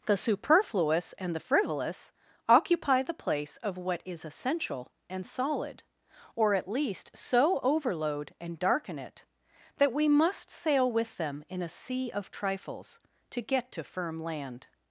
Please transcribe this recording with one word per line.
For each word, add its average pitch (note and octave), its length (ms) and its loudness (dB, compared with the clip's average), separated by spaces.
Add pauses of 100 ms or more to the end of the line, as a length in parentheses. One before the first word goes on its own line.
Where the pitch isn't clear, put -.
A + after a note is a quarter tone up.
The G#3 100 4
superfluous F#3+ 1000 2
and F3 160 -2
the D#3 40 -2
frivolous F3 720 -2 (380)
occupy C4 540 4
the D4 100 -4
place D3 440 -4
of F#3 200 -4
what F3+ 260 -4
is F3 220 -10
essential D#3 680 -6 (160)
and F#3 200 -6
solid, B3 560 -4 (520)
or G#3+ 200 4
at F#3 120 -2
least A#3+ 460 -4
so D4 480 2
overload D#3 800 0
and E3+ 180 -8
darken F#3+ 400 0
it - 280 -12 (520)
that C#4 160 4
we D4+ 140 2
must D4+ 420 4
sail C4 420 2
with A3+ 260 -2
them D3 320 -4
in F#3 120 -6
a E3+ 80 -4
sea B3+ 420 -6
of G3+ 200 -6
trifles F3 680 -6 (300)
to - 120 -4
get - 320 -2
to D#3+ 100 -6
firm E3 360 -6
land. D3 480 -6 (240)